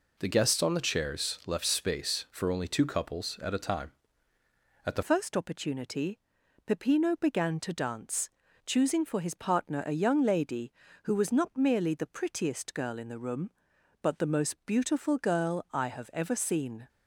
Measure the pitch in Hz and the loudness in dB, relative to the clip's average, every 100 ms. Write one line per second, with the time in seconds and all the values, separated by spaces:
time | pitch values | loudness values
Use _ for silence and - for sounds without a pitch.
0 | _ _ 95 110 120 - 165 170 - 87 | _ _ 2 4 4 2 2 2 0 0
1 | 73 69 - - - 85 - - 95 73 | -2 -4 -6 -6 -4 -2 0 0 0 -2
2 | - - - - 92 90 90 - 117 87 | -4 -6 -6 -2 0 0 0 2 2 0
3 | - 85 - - 98 95 - 95 67 _ | -4 -6 -8 -6 -4 -4 -2 -4 -6 _
4 | _ _ _ _ _ _ _ _ - - | _ _ _ _ _ _ _ _ -6 -4
5 | - - - 190 - - 156 135 123 143 | 0 0 0 -4 -4 -6 -6 -6 -6 -4
6 | 160 214 _ _ _ _ - 214 247 302 | -4 -6 _ _ _ _ -4 -2 2 4
7 | 339 339 320 196 165 160 - - 127 113 | 4 2 0 2 0 0 -6 -4 -4 -4
8 | - - - _ _ _ - 254 269 330 | -6 -6 -6 _ _ _ -2 2 4 2
9 | 311 208 170 - - 175 - 143 147 156 | 0 -2 -4 -4 0 0 2 -4 -2 0
10 | 214 294 247 185 143 120 120 _ - - | 2 4 4 2 0 -4 -6 _ -20 -10
11 | - 202 202 240 - 262 269 233 165 156 | -2 2 4 2 2 2 4 4 2 0
12 | 160 - 359 - 165 127 - - 123 117 | -4 -4 -4 0 -2 -2 -6 -4 -4 -4
13 | 117 117 123 127 196 _ _ _ _ _ | -8 -6 -4 -2 -4 _ _ _ _ _
14 | 160 147 156 151 147 - - 220 247 294 | -2 0 2 2 2 -4 0 0 2 0
15 | - 285 202 170 165 175 - 143 127 131 | 2 0 2 2 2 -2 -4 -4 -4 -6
16 | 117 - 170 240 - 165 131 113 123 _ | -8 -6 -2 -2 0 0 -2 -8 -14 _